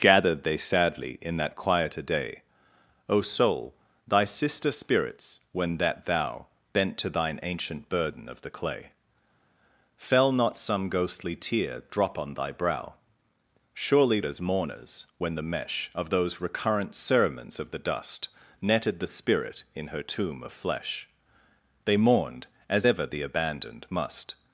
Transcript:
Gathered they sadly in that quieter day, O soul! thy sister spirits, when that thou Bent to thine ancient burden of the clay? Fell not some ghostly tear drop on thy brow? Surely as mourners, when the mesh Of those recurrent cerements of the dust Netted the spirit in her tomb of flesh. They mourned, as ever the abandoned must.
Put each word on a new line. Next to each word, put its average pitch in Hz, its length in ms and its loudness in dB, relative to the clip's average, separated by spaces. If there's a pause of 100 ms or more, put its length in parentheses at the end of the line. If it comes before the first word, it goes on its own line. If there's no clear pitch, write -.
Gathered 95 420 8
they 78 140 0
sadly 78 640 0
in 85 160 -4
that 76 180 -2
quieter 85 460 0
day, 69 400 -4 (640)
O 104 140 4
soul! 85 540 0 (320)
thy 101 180 4
sister 147 460 -2
spirits, - 720 -2 (100)
when 85 260 -2
that 85 300 0
thou 76 400 -2 (260)
Bent 95 240 2
to - 120 -4
thine 80 340 -2
ancient 82 440 -6
burden 78 400 -2
of 62 140 -14
the - 80 -12
clay? - 440 -6 (1040)
Fell 131 380 4
not 123 240 2
some 98 320 -2
ghostly 90 440 -2
tear 78 560 -2
drop 98 280 0
on 71 160 -6
thy 69 180 -4
brow? 78 440 -4 (800)
Surely 131 500 4
as 71 160 -6
mourners, 87 680 -4 (100)
when 85 160 -2
the 78 80 -4
mesh 80 540 -4
Of 85 140 -4
those 90 300 2
recurrent 101 540 -2
cerements 82 640 0
of 73 140 -8
the 76 80 -8
dust - 480 -4 (340)
Netted 104 380 2
the 90 80 -4
spirit - 560 -2 (100)
in 76 140 -8
her 73 160 -8
tomb 76 400 -6
of 58 80 -14
flesh. - 560 -6 (800)
They 104 100 6
mourned, 98 500 4 (240)
as 101 160 4
ever 98 220 4
the 73 160 -6
abandoned 69 680 -4
must. - 460 -4 (200)